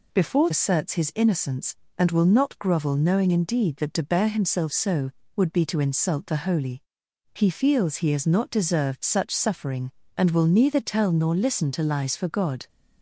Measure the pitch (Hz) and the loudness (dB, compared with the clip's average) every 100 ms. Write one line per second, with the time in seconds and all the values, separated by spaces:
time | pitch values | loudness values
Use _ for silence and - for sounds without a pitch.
0 | _ - 165 269 330 - - 175 - - | _ -2 2 2 2 0 0 0 0 -4
1 | 151 - 226 185 - 127 - - - - | -4 2 2 2 -4 -6 -8 -14 -20 -2
2 | 180 165 175 220 277 - 190 165 143 143 | 0 4 4 4 2 -2 -2 0 0 0
3 | 160 190 185 175 170 247 196 143 147 - | 2 2 2 0 0 0 -2 -2 -4 -4
4 | 151 175 214 214 190 185 160 - 202 165 | 0 0 0 0 -2 -2 -2 -4 -2 -2
5 | 131 - - - 175 175 160 156 143 139 | -4 -8 -10 -2 0 0 0 0 -2 -2
6 | - 147 - 151 185 170 131 127 _ _ | -2 -4 -2 -4 0 -2 -2 -8 _ _
7 | _ _ _ - 202 - 269 285 170 - | _ _ _ 0 0 2 0 2 0 0
8 | 160 143 160 180 254 220 170 165 139 135 | 0 0 2 0 0 -2 0 0 0 -4
9 | - 202 - - 226 190 139 131 127 - | -2 -2 -2 -2 -4 -4 -6 -6 -6 -12
10 | - - 185 165 165 190 277 277 - 214 | -12 0 2 4 4 4 4 0 -2 -2
11 | 202 165 160 170 254 - 143 135 151 147 | 2 2 0 0 -2 -2 -4 -2 -2 -2
12 | 135 - 175 208 175 127 - _ _ _ | -4 -4 -4 -2 -4 -4 -10 _ _ _